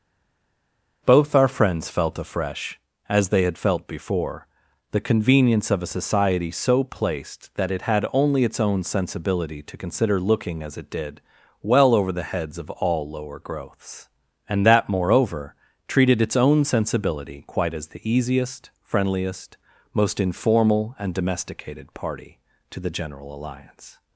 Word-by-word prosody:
Both 145 0 +6
our 135 -1 +7
friends 95 -10 0
felt - - -2
afresh, - - -6 0.3
as 105 -2 +3
they 95 -1 +3
had 90 -2 -1
felt - - 0
before, - - -5 0.4
the - - 0
convenience 115 0 +4
of 100 -3 +1
a 90 - -5
society 90 -2 0
so 125 +8 +2
placed 130 - -6
that 95 0 -1
it 95 - -3
had 105 -2 +1
only 135 -2 +3
its 115 - -5
own 100 -5 0
sensibility 85 -5 -3
to - - -14
consider 105 -4 -1
looking 90 -4 -1
as 75 -1 -10
it - - -12
did 75 -1 -7 0.4
well 125 +3 +6
over 100 -4 +2
the 90 -1 -6
heads 80 -5 -5
of - - -10
all 80 -5 -2
lower 75 -1 -10
growths; - - -12 0.4
and 100 0 0
that 115 +1 +7
moreover 95 - +1 0.3
treated 130 -3 +5
its 115 +3 +1
own 145 +4 +5
sensibility 105 - -1
quite 85 -1 -2
as 80 0 -7
the 110 - -8
easiest, 125 +1 0
friendliest, 95 -1 -3 0.3
most 105 -1 0
informal 110 +4 +2
and 95 -4 -5
domesticated 90 -1 -6
party - - -9 0.3
to - - -10
the 90 -1 -5
general 70 -4 -8
alliance. 70 -1 -14
100 Hz, 145 wpm, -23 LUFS, 85-115 Hz, 0.4 s, our